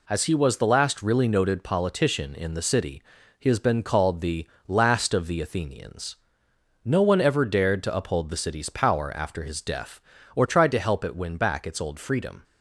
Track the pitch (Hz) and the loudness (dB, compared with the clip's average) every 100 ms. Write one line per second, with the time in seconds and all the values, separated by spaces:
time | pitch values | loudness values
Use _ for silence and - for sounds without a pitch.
0 | - 104 - 156 139 113 110 127 139 - | -4 -2 0 4 2 2 2 4 2 0
1 | 104 123 120 104 95 92 - 92 90 - | 0 2 4 2 2 -2 -2 -2 -2 0
2 | 156 - 78 69 82 80 - 127 76 69 | 0 0 -8 -8 -6 -4 0 0 -2 -12
3 | _ - _ _ 135 113 123 117 - 110 | _ -20 _ _ 0 2 2 0 2 2
4 | 95 85 87 82 80 _ - 98 117 117 | 2 0 -4 -4 -8 _ -2 2 4 2
5 | - 98 85 85 76 95 76 - - - | 0 -2 -2 -6 -4 -6 -8 -12 -18 -14
6 | - - _ _ _ _ _ _ 113 170 | -14 -14 _ _ _ _ _ _ 0 2
7 | 202 190 143 143 123 98 95 98 - 95 | 4 4 4 2 2 2 2 0 -2 -4
8 | - 87 78 85 85 76 - - 127 90 | -2 -2 -2 -6 -6 -6 -10 0 2 2
9 | 73 - 78 - 76 76 - 67 - - | -4 -8 -8 -8 -8 -8 -6 -8 -10 -18
10 | _ - - - 123 175 160 120 110 101 | _ -20 -10 -2 2 4 4 2 0 -2
11 | 90 76 87 85 110 73 - - 78 73 | -2 -6 -8 -2 -2 -2 -8 -8 -8 -8
12 | - 135 - 50 _ _ | -6 -6 -6 -14 _ _